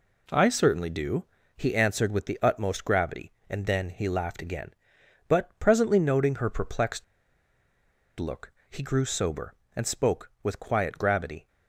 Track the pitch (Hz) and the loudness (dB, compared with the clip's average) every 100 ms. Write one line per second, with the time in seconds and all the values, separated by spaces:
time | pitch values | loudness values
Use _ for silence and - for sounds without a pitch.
0 | _ _ - 139 214 - 151 82 85 85 | _ _ -4 2 2 4 2 2 -4 -4
1 | 71 143 - _ _ - 135 110 110 - | -2 -2 -4 _ _ -4 -2 2 0 2
2 | 107 104 - - 117 - 101 - - 98 | 0 0 -4 0 0 2 -4 -4 0 0
3 | 85 - - _ _ 101 98 95 92 87 | 0 -6 -14 _ _ -6 -2 -2 -4 -6
4 | 101 90 85 - 87 85 50 _ _ _ | -2 -2 -4 -8 -10 -10 -10 _ _ _
5 | _ _ _ 170 - _ - 226 226 202 | _ _ _ 2 2 _ 4 4 6 4
6 | 151 135 139 135 113 - - - 113 - | 4 2 2 0 -2 -2 -4 -2 -2 -2
7 | _ _ _ _ _ _ _ _ _ _ | _ _ _ _ _ _ _ _ _ _
8 | _ - 80 64 - _ _ - 139 135 | _ -8 -6 -8 -14 _ _ -12 -2 0
9 | 131 - 92 76 57 _ _ - 113 - | 0 -2 -2 -2 -10 _ _ -6 -6 0
10 | 123 87 - _ 104 - - 110 87 - | 0 0 -6 _ -6 -6 -2 0 0 0
11 | 101 101 80 78 _ _ | 0 0 -2 -14 _ _